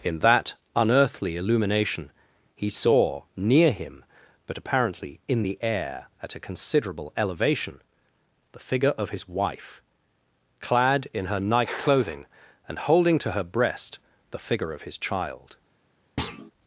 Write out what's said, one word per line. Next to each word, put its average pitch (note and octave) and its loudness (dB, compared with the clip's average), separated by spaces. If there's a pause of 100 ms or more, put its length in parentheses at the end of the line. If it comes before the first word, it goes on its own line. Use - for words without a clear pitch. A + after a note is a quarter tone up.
In E2 -2
that - 4 (200)
unearthly A#2 2
illumination G2+ 0 (440)
he G#2 -4
saw G2+ 2 (120)
near B2+ 4
him, C#2+ -10 (440)
but - -8
apparently F#2+ -2
in A#2 0
the G2 -2
air F2 -4 (140)
at - -12
a - -12
considerable F#2 -4
elevation, G2 -2 (760)
the - -18
figure C3+ 0
of G#2 -4
his - -8
wife, F2+ -4 (800)
clad C3 2
in F#2+ -2
her G2 -2
night A2+ 2
clothing F#2+ 2 (400)
and - -8
holding E3+ 4
to A2 -2
her F#2+ -2
breast G2+ -2 (300)
the - -8
figure F#2+ -4
of D2+ -10
his - -10
child. C#2+ -6 (1080)